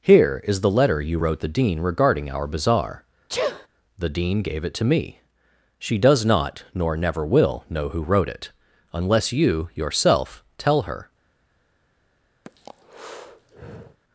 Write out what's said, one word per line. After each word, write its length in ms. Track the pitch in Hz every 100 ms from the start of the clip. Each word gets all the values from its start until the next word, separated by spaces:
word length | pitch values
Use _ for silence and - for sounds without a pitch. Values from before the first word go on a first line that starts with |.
"Here 400 | - 190 76 67
is 160 | - 98
the 80 | 98
letter 300 | 104 135 78
you 200 | 73 82
wrote 220 | 80 80
the 80 | 78
dean 340 | 78 123 78
regarding 480 | 90 82 135 76 71
our 180 | 69 71
bazaar. 560 | 80 110 113 62 - _ _ _ - - - - _ _ -
The 100 | 85
dean 340 | 78 87 104
gave 200 | 98 78
it 100 | 82
to 100 | -
me. 360 | 113 156 - - _ _ _ _ _ _
She 220 | - 110
does 260 | 123 139
not 380 | 107 98 69 - -
nor 220 | 90 82
never 300 | 80 87 85
will 400 | 76 131 95 62 -
know 200 | 80 71
who 140 | 82
wrote 260 | 78 101 85
it, 220 | - - _ _ _ _
unless 400 | 85 92 110 -
you, 360 | 123 156 80 82
yourself, 680 | - 76 - 175 87 65 - _ -
tell 260 | 147 147
her. 260 | - 52 - _ _ _ _ _ _ _ _ _ _ _ _ _ - _ - - _ - - - - - _ - - - - _ _